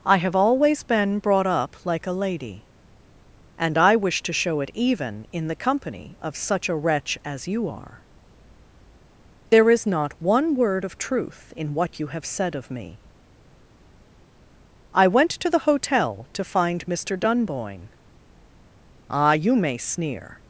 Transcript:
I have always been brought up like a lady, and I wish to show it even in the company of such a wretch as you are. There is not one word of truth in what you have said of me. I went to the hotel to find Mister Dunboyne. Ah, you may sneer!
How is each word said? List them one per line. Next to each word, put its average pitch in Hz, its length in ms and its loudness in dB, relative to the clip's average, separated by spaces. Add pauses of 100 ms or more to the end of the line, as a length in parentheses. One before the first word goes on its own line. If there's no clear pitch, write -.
I 190 120 6
have 175 180 -2
always 262 460 4
been 208 380 0
brought 196 260 2
up 156 400 -2
like 170 220 -4
a 185 40 -4
lady, 170 540 -6 (880)
and 160 220 -2
I 185 180 6
wish 196 280 -2
to 175 100 -8
show 160 260 -2
it 139 140 -6
even 147 580 -4
in 160 160 -4
the 160 80 -4
company 175 640 -4
of 156 160 -8
such - 320 -4
a 180 80 -2
wretch 151 480 -2
as 143 240 -10
you 208 200 -4
are. - 420 -10 (1400)
There 220 180 8
is 233 160 4
not 156 340 0
one 254 340 2
word 196 320 0
of 190 140 -10
truth - 580 -6
in 151 160 -6
what 165 260 -2
you 151 100 -6
have 151 180 -10
said 180 280 -4
of 139 160 -10
me. 104 300 -10 (1900)
I 185 160 6
went 254 220 4
to - 180 -4
the 330 120 2
hotel 220 760 0
to 190 100 -4
find 175 420 0
Mister 175 300 -6
Dunboyne. 139 720 -4 (1200)
Ah, 147 240 4
you 170 240 2
may 147 220 0
sneer! - 720 -8